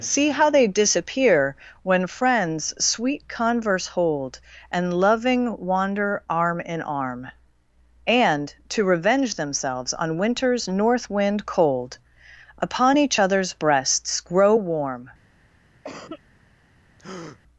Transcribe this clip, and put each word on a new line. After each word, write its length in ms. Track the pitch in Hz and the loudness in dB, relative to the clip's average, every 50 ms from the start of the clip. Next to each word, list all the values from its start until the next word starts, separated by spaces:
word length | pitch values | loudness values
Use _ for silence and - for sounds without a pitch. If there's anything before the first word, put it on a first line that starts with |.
See 280 | - - - 277 285 302 | -4 -2 0 2 2 2
how 200 | 262 277 311 302 | 2 2 2 4
they 160 | 294 285 247 | 6 4 4
disappear, 880 | 208 185 208 208 202 - 175 - - - 269 262 233 180 147 135 139 139 _ - - - _ _ | 4 4 2 2 2 2 0 -2 -4 -2 2 4 4 4 4 4 0 -4 _ -20 -20 -20 _ _
when 240 | 185 185 180 185 | 0 2 2 0
friends 680 | 180 - - 254 254 254 226 185 165 160 156 - - - - - | -4 -4 -2 0 2 2 2 0 -2 -4 -4 -6 -8 -6 -2 -2
sweet 440 | - - - 226 262 285 - _ | -2 -2 -2 -2 -4 -4 -4 _
converse 580 | - - - 233 226 240 240 220 214 190 180 - | -14 -6 -2 -2 0 0 0 0 0 -2 -2 -2
hold, 540 | - - 180 175 165 151 143 135 127 - - _ - - - - - | -4 -2 0 0 0 0 -2 -4 -8 -12 -16 _ -20 -20 -20 -12 -6
And 240 | - 180 180 180 175 | -4 -2 -2 0 0
loving 600 | 175 185 202 226 226 226 254 254 247 247 240 202 - 180 | 2 4 4 4 2 2 0 0 0 0 -2 -4 -6 -4
wander 600 | 180 185 190 190 196 202 208 208 202 202 - _ | -2 0 0 0 -2 -2 -2 -2 -2 -2 -4 _
arm 320 | - 165 165 170 170 170 170 | -4 -2 0 0 0 -2 -4
in 220 | - - 170 165 | -6 -6 -8 -6
arm; 480 | - - 147 139 135 127 123 123 127 131 - _ _ _ _ _ _ _ _ _ _ _ _ _ _ | -6 -6 -4 -4 -4 -6 -6 -10 -12 -16 -18 _ _ _ _ _ _ _ _ _ _ _ _ _ _
And, 440 | - 226 254 233 185 156 143 147 143 - _ _ _ | 0 2 4 4 2 2 0 -4 -8 -10 _ _ _
to 140 | - 233 202 | -2 0 2
revenge 520 | 185 180 170 160 208 247 277 277 226 - | 2 2 2 2 2 2 2 0 -2 -2
themselves 580 | - 151 143 139 - - 135 127 127 127 - - | -4 -6 -4 -4 -4 -4 -4 -6 -6 -6 -8 -6
on 240 | - 165 160 160 | -4 -4 -4 -2
winter's 500 | 165 196 226 240 - 262 254 247 233 - | -2 -2 -2 -2 0 0 0 0 -2 -2
north 400 | 185 185 196 214 233 247 240 - | -2 -2 0 2 2 2 0 -2
wind 380 | - 196 202 202 202 202 208 - | -4 -2 0 0 0 -2 -4 -6
cold, 540 | - - - 170 147 131 123 123 135 - - _ _ _ _ _ - - - - - _ | -2 2 2 2 2 2 -2 -4 -8 -14 -20 _ _ _ _ _ -20 -20 -20 -20 -20 _
Upon 400 | - - 180 - - 254 262 277 | -8 -8 -6 0 2 2 4 4
each 240 | 294 294 269 - - | 4 2 2 2 2
other's 360 | 196 185 196 190 185 180 - | 2 2 2 0 0 -2 -6
breasts 680 | _ 160 151 147 135 131 - - - _ - - - | _ 2 2 2 4 2 0 -2 -2 _ -6 -8 -8
grow 340 | - - 175 185 202 202 | -8 0 2 4 6 6
warm! 560 | 220 233 196 170 165 156 143 135 127 120 123 123 - _ _ _ _ _ _ _ _ _ _ _ _ _ _ - - - - - 311 - _ _ _ _ _ _ _ _ _ _ _ _ _ _ _ _ - 180 190 180 165 156 135 _ _ _ _ | 4 2 2 -2 -4 -2 -4 -4 -6 -10 -14 -20 -20 _ _ _ _ _ _ _ _ _ _ _ _ _ _ -18 -16 -16 -16 -16 -18 -20 _ _ _ _ _ _ _ _ _ _ _ _ _ _ _ _ -18 -16 -14 -14 -14 -16 -18 _ _ _ _